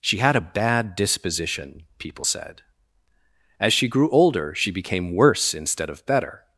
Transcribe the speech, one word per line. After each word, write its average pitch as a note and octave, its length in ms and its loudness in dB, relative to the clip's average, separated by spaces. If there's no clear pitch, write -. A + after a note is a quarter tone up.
She - 160 -2
had C3+ 180 4
a A#2 60 2
bad G#2+ 560 -2
disposition, E2 880 -4
people - 300 -10
said. - 380 -6
As A2+ 120 4
she - 160 0
grew C#3 220 2
older B2 440 2
she - 180 -2
became F2+ 420 -4
worse A#2+ 400 4
instead D#2 340 -6
of D2 160 -12
better. - 400 -2